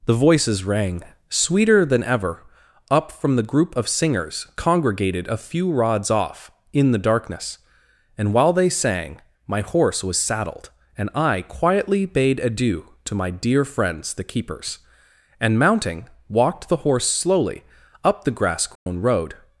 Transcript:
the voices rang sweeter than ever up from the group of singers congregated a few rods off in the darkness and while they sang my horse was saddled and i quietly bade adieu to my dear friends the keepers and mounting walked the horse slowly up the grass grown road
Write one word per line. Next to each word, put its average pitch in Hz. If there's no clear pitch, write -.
the 117
voices 120
rang 95
sweeter 208
than 127
ever 98
up 151
from 139
the 110
group 151
of 120
singers 104
congregated 101
a 113
few 175
rods 113
off 101
in 139
the 117
darkness 107
and 104
while 135
they 185
sang 104
my 104
horse 151
was 92
saddled -
and 104
i 135
quietly 196
bade 135
adieu 113
to -
my 92
dear 117
friends 90
the -
keepers -
and 110
mounting 143
walked 120
the 165
horse 131
slowly 170
up 202
the -
grass 90
grown 90
road 104